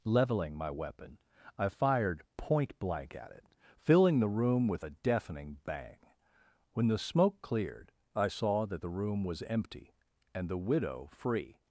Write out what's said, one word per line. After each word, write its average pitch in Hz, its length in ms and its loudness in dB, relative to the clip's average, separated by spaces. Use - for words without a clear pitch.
Leveling 110 520 2
my 78 160 -4
weapon, 73 480 -10
I 98 120 0
fired 117 540 0
point - 420 0
blank 85 360 -4
at - 160 -14
it - 140 -20
filling 170 380 6
the 110 100 4
room 120 380 2
with 87 180 -2
a 78 60 -8
deafening 76 720 -2
bang. 67 340 -8
When 117 140 2
the 110 100 2
smoke - 440 2
cleared, 85 500 -4
I 101 140 2
saw 107 380 0
that 92 180 -6
the 90 80 -6
room 101 340 -2
was 87 200 -4
empty, 107 500 -6
and 90 160 -6
the 90 80 -4
widow 90 560 -2
free. 113 460 -4